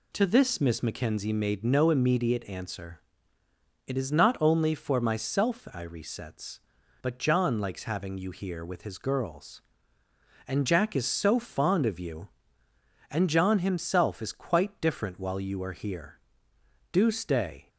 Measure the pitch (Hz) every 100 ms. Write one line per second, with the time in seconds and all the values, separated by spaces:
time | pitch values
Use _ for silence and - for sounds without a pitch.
0 | _ - 190 190 277 - 135 117 117 -
1 | 117 107 101 107 104 101 113 139 165 147
2 | 123 123 117 120 - 92 87 - 85 85
3 | _ _ _ _ _ _ _ _ - 131
4 | 131 151 208 247 156 165 160 156 - 127
5 | 117 110 - - 240 - - 90 85 82
6 | 78 - 78 - - - _ _ _ _
7 | 127 127 - 170 180 113 101 90 - 104
8 | 95 95 92 - 95 85 85 90 110 92
9 | 131 139 98 73 - - _ _ _ _
10 | _ _ _ _ - 139 131 170 214 143
11 | 120 - 202 240 - - 151 190 120 82
12 | 87 80 98 _ _ _ _ _ _ _
13 | _ 151 180 160 185 214 185 180 - 185
14 | 131 - 110 - - 170 202 _ 160 -
15 | 98 90 92 98 98 95 92 92 107 90
16 | - - _ _ _ _ _ _ _ 175
17 | 226 220 - 131 87 67 _